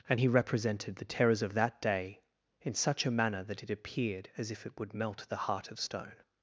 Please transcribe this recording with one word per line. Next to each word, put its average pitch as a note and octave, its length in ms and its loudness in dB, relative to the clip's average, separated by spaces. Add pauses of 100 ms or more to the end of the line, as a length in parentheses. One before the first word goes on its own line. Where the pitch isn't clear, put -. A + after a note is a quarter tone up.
And B2 100 4
he B2+ 120 4
represented A2 640 2
the - 100 -8
terrors A2+ 360 4
of G2+ 120 -2
that A2 280 2
day G2 400 -2 (400)
in B2+ 120 -4
such - 320 0
a C3 60 2
manner A2 320 0
that G2+ 200 -8
it A2 60 -10
appeared G#2 680 -4
as A2 140 -4
if - 140 -10
it - 140 -12
would G#2 140 -6
melt G#2+ 340 -4
the - 160 -4
heart - 280 -2
of A2+ 80 -14
stone. - 360 -8 (280)